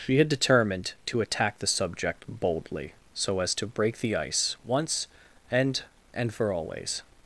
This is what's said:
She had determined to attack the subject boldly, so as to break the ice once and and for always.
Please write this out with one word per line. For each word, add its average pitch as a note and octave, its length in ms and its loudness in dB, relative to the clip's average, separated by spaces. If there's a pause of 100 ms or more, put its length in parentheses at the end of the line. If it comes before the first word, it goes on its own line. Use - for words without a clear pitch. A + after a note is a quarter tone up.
She C3 100 4
had D#3 120 6
determined A2+ 640 4 (140)
to A#2+ 140 0
attack - 380 0
the G2+ 80 -2
subject F2 600 -2
boldly, E2 680 -4 (200)
so - 260 -2
as F2+ 160 0
to G#2 120 -4
break A2 320 0
the G#2+ 160 0
ice - 400 -2 (100)
once C#3+ 420 -2 (440)
and C3 280 2 (340)
and A#2 200 -2
for G#2+ 180 0
always. - 520 -6 (220)